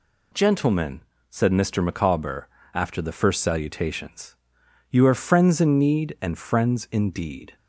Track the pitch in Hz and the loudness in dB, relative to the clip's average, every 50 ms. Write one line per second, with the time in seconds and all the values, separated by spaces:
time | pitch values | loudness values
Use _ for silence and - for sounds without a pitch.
0 | _ _ _ _ _ _ _ - 196 208 202 - - 127 98 87 80 71 65 78 | _ _ _ _ _ _ _ 0 2 2 2 2 0 0 0 0 -2 -4 -6 -14
1 | _ _ _ _ _ _ - - 113 95 92 92 98 - - 98 87 85 - - | _ _ _ _ _ _ -2 0 2 4 4 2 0 0 -2 -2 -2 -2 0 0
2 | 104 95 90 80 76 69 67 69 - _ _ _ _ _ - 87 90 - - 98 | 2 2 2 0 -2 -8 -8 -10 -12 _ _ _ _ _ -6 -6 -6 -4 -6 -8
3 | 82 80 - - - 101 90 - - 90 82 80 76 78 - - 87 80 - - | -8 -8 -4 0 0 0 0 0 -4 -4 -4 -4 -6 -8 -6 -6 -6 -6 -6 -8
4 | 78 - _ - - - _ _ _ _ _ _ _ _ _ _ _ _ - 127 | -14 -14 _ -20 -20 -20 _ _ _ _ _ _ _ _ _ _ _ _ 2 4
5 | 127 131 127 - - - 175 175 175 180 165 147 170 151 143 139 143 143 151 156 | 4 4 4 0 0 2 4 6 6 4 4 2 2 2 4 2 2 2 0 0
6 | 156 151 - _ - 90 82 - - - - 117 113 120 123 117 - _ - 107 | -4 -6 -8 _ -6 -6 -6 -8 -6 -2 0 0 2 2 0 -2 -4 _ -4 -2
7 | 104 98 - - 85 78 67 - - - _ _ _ | -2 -2 -4 -6 -8 -8 -10 -14 -16 -20 _ _ _